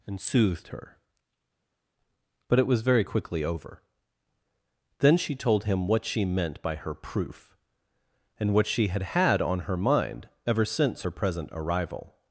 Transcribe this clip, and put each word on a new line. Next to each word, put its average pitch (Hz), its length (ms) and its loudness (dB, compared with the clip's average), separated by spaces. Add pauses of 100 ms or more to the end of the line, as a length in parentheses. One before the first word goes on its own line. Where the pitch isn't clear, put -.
and 98 140 -8
soothed 104 500 2
her; - 280 -14 (1500)
but 123 100 6
it 117 80 2
was 120 140 2
very 120 220 4
quickly 87 440 -2
over. - 380 -6 (1160)
Then 151 180 6
she 147 180 -4
told 110 300 2
him 95 220 2
what 110 180 2
she 104 200 -2
meant 90 360 -2
by 80 140 -4
her 78 200 -8
proof - 640 -8 (840)
and 104 140 0
what 104 140 4
she 110 200 0
had 92 160 -2
had 127 380 2
on 90 200 -2
her 90 160 -4
mind 87 520 -2 (180)
ever 110 180 2
since 127 380 -2
her 90 120 -4
present 85 420 -4
arrival. 85 640 -6 (160)